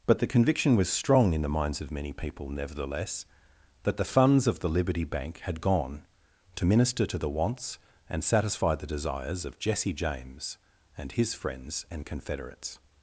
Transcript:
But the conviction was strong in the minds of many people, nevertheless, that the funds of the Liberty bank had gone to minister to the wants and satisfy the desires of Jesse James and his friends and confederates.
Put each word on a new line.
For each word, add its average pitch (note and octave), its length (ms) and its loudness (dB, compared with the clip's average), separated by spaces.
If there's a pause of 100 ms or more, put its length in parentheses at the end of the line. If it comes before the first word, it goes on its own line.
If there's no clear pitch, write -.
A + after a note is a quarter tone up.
But A2+ 140 6
the A#2+ 80 2
conviction B2 480 4
was F#2+ 140 4
strong B2 440 4
in D#2 80 2
the D2+ 140 0
minds D2+ 260 0
of C#2 100 -8
many C#2+ 220 -6
people, D2 360 -8
nevertheless, C#2+ 760 -6 (580)
that G2+ 140 0
the F#2+ 80 0
funds C3+ 420 4
of G2 120 0
the E2+ 100 -2
Liberty E2+ 340 0
bank D2 400 -6
had D#2+ 180 -4
gone D2 440 0 (500)
to - 100 -2
minister A2 420 4
to F2+ 140 -4
the D#2 100 -2
wants E2 500 -4 (300)
and D#2+ 140 -4
satisfy G2+ 520 2
the D2+ 120 -8
desires D2 580 -4
of C2+ 140 -10
Jesse G#2 340 -2
James C2+ 640 -6 (400)
and C#2 160 -8
his A#2 220 0
friends C2 560 -8
and D#2 140 -6
confederates. C#2 760 -8 (240)